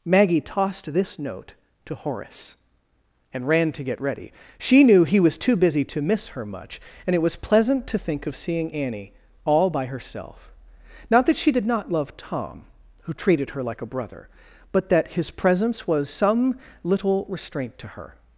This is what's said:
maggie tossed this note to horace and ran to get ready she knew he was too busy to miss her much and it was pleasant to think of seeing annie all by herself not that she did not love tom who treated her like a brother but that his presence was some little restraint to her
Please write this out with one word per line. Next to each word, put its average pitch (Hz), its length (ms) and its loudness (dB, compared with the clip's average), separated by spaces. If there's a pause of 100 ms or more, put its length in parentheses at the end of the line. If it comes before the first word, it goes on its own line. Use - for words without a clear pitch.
maggie 175 360 4
tossed 190 520 -4
this 190 260 -2
note 120 340 -10 (320)
to - 80 -10
horace - 600 -10 (760)
and 127 160 -6
ran 160 260 2
to 147 100 -10
get 127 180 -6
ready - 320 -6 (240)
she 269 260 6
knew 202 200 8
he 165 160 4
was 165 180 4
too - 180 2
busy 160 300 2
to - 160 -6
miss 190 280 -2
her 127 140 -10
much 98 380 -12 (240)
and 180 100 2
it 170 60 2
was 165 140 2
pleasant 226 500 2
to - 140 -4
think 147 260 -4
of 143 100 -4
seeing 165 380 -4
annie 123 420 -6 (320)
all 160 240 4
by 139 180 -4
herself - 640 -12 (580)
not 247 140 6
that 311 100 4
she - 160 2
did 233 140 0
not 226 260 -2
love 156 240 -2
tom 104 480 -8 (400)
who 160 100 -8
treated 143 380 0
her 139 120 -6
like 117 180 -6
a 117 120 -10
brother 123 360 -8 (420)
but - 180 0
that 165 240 2
his - 180 -4
presence 190 540 0
was 147 240 0
some 240 480 0 (280)
little 196 400 0
restraint 147 540 -10
to - 100 -14
her 82 260 -16 (240)